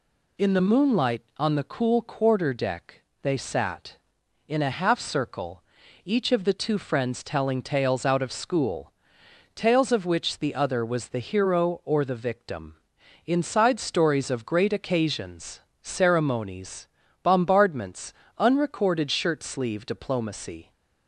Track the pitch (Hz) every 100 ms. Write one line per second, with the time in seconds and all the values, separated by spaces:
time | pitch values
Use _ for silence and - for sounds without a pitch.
0 | _ _ _ - 196 185 185 240 285 208
1 | 127 120 _ - 151 147 - - 233 233
2 | 226 - 220 214 156 120 110 87 - -
3 | _ _ 143 135 - 135 101 82 - -
4 | _ _ _ _ _ 151 139 127 190 240
5 | - 147 120 - 87 92 _ _ - -
6 | - 233 - 240 185 190 - 208 - 147
7 | 127 123 - 147 135 131 - 143 131 127
8 | 139 135 131 - - 175 120 82 69 _
9 | _ _ - - _ - 220 247 269 233
10 | 175 170 - - 147 123 139 123 113 120
11 | - 127 117 214 196 175 175 175 - 151
12 | 135 120 120 110 - 87 80 78 _ _
13 | - - - 175 - 220 233 240 - 185
14 | 160 143 127 123 - 170 202 202 - 175
15 | 160 - 92 87 - - _ _ - -
16 | 180 170 151 120 101 92 92 - - _
17 | _ _ 170 185 180 190 202 143 95 -
18 | - _ - - 226 277 294 - 196 165
19 | 143 - 180 156 - - 123 104 - 110
20 | - 127 110 95 - 82 - _ _ _